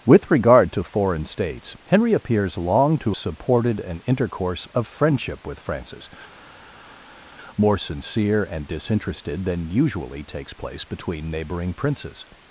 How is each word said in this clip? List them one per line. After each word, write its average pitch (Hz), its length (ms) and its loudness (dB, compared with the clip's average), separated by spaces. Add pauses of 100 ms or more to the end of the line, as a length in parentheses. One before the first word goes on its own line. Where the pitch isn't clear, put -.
With 156 280 8
regard 117 400 6
to 95 120 -4
foreign 90 420 0
states, 80 500 -8 (100)
Henry 220 280 4
appears 104 440 0
long 120 420 2
to 104 160 -2
supported 117 640 0
an 85 260 -8
intercourse 98 640 -2
of 120 180 -2
friendship - 640 -2
with 71 100 -10
Francis, - 500 -10 (1500)
more 104 200 4
sincere 101 680 -2
and 80 240 -8
disinterested 85 760 -4
than 87 240 -4
usually 85 540 -2
takes 71 300 -12
place - 320 -12
between 80 440 -8
neighboring 87 460 -6
princes. - 500 -6 (260)